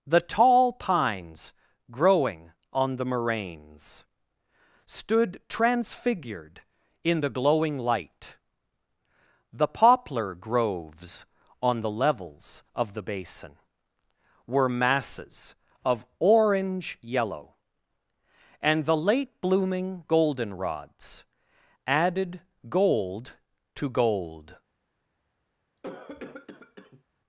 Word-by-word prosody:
The 170 +4 +5
tall 245 +7 +5
pines 100 - -2 0.4
growing 130 - +2 0.2
on 135 0 0
the 130 0 -4
moraines 100 -12 -5 0.8
stood 225 -4 -1
transfigured 225 - -2 0.4
in 165 -1 +1
the 145 - 0
glowing 145 +3 +1
light, 120 - -4 1.1
the 145 +6 +1
poplar 155 - +4
groves 90 -6 -4 0.4
on 125 -2 +1
the 110 - -2
levels 105 - -3
of 110 -4 -3
the 110 - -7
basin 95 -2 -9 0.9
were 130 +1 +2
masses 125 - -1 0.3
of 125 -1 0
orange 190 -2 +3
yellow, 115 - -4 1.1
and 155 0 +2
the 160 0 +3
late 230 - -1
blooming 185 -2 -1
goldenrods 130 - -2 0.6
added 175 +5 0 0.3
gold 115 - 0 0.4
to 145 - -4
gold. 95 -11 -2
130 Hz, 80 wpm, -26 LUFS, -, 1.1 s, The